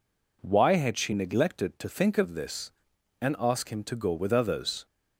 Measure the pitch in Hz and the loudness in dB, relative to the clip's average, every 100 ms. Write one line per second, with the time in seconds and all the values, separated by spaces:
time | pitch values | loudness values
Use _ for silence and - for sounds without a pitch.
0 | _ _ _ _ 92 101 135 185 131 - | _ _ _ _ 2 4 6 4 0 -2
1 | - 104 90 104 165 - 95 _ 101 - | -2 -2 0 2 2 0 -6 _ -10 0
2 | 208 202 90 82 67 - - _ _ _ | 2 2 -2 -4 -8 -8 -12 _ _ _
3 | _ _ 131 156 120 123 - 107 104 117 | _ _ -4 0 0 0 -4 -8 -6 -2
4 | 104 82 95 120 110 71 - - - _ | -2 0 2 2 2 -2 -4 -10 -14 _
5 | _ | _